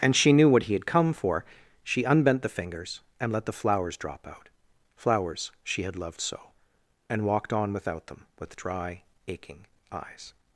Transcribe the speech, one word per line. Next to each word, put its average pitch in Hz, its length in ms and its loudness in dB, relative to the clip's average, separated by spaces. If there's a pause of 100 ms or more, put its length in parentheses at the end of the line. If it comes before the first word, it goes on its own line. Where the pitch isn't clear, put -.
And 131 140 4
she 147 180 6
knew 151 160 8
what 120 140 6
he 107 100 -2
had 98 120 -2
come 165 280 2
for: 87 320 -4 (380)
she - 200 -4
unbent 131 380 4
the 120 80 -4
fingers, 87 520 -10 (180)
and 113 120 -4
let 110 140 -2
the 107 80 -4
flowers 95 440 -2
drop 73 300 -12
out, - 220 -20 (460)
flowers 98 560 -2 (120)
she - 200 -6
had 90 120 -8
loved 85 240 -10
so, - 200 -8 (720)
and 107 140 -2
walked 104 300 0
on 107 180 0
without 90 360 -6
them, - 180 -18 (140)
with - 160 -12
dry, 90 480 -8 (240)
aching 87 400 -14 (240)
eyes. - 420 -14 (220)